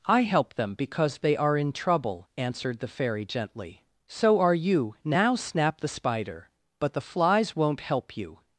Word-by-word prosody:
"I 230 +5 +6
help 150 - +1
them 110 -4 -3
because 140 +4 -2
they 150 -1 +2
are 150 0 +2
in 145 -1 0
trouble," 115 - -1
answered 125 -1 -4
the - - -6
fairy 115 -6 -3
gently. 95 - -8 0.2
"So 215 -2 +4
are 175 -1 +5
you, 165 - 0
now," 195 - +3
snapped 155 -8 -1
the 150 - -3
spider, 105 -9 -5 0.3
"But 145 -1 -1
the 145 - -3
flies 185 - +2
won't 150 -3 0
help 135 -6 -4
you." 90 -8 -10
145 Hz, 175 wpm, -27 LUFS, 115-170 Hz, 0.3 s, I